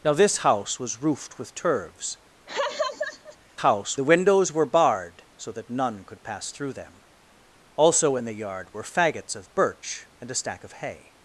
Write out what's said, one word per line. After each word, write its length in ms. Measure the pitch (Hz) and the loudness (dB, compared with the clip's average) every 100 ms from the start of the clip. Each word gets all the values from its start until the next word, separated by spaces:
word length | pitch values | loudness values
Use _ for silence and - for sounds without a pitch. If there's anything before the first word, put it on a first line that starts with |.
Now 100 | 156 | 2
this 240 | 147 202 - | 4 4 4
house 420 | 147 107 98 - | 2 2 0 -6
was 220 | 123 113 | -6 -4
roofed 360 | 151 135 - - | -2 -2 -8 -14
with 160 | 123 | -14
turves, 640 | - 180 127 85 - - - _ _ - - 554 554 554 - 605 - - - _ - | -4 -2 -2 -4 -10 -12 -12 _ _ -10 -6 -4 -4 -6 -4 -10 -10 -20 -20 _ 0
house 420 | 147 104 104 - | 2 2 -2 -4
the 60 | |
windows 480 | 135 170 185 196 170 | 4 4 6 4 4
were 140 | 151 | 0
barred 580 | 143 - 135 104 85 - - _ | 2 4 4 2 -4 -16 -20 _
so 140 | - | -12
that 160 | 110 107 | -12 -8
none 360 | 123 127 104 | -4 -2 -4
could 180 | 90 104 | -14 -16
pass 280 | - 98 - | -12 -10 -10
through 220 | - 143 | -10 -10
them. 300 | 107 80 - _ _ _ _ _ _ _ - | -10 -16 -20 _ _ _ _ _ _ _ 4
Also 400 | 160 160 156 127 | 6 6 2 0
in 80 | |
the 80 | 117 | -4
yard 400 | 107 104 95 92 | -8 -8 -8 -10
were 100 | 104 | -12
faggots 520 | - - 170 110 - | -4 0 2 0 -10
of 180 | 107 92 | -14 -6
birch 540 | - 135 - - - - _ | 0 0 0 -12 -12 -14 _
and 100 | 123 | -8
a 60 | |
stack 280 | - 113 92 | -6 -6 -10
of 100 | 101 | -14
hay. 420 | - 139 87 - _ | -12 -12 -12 -20 _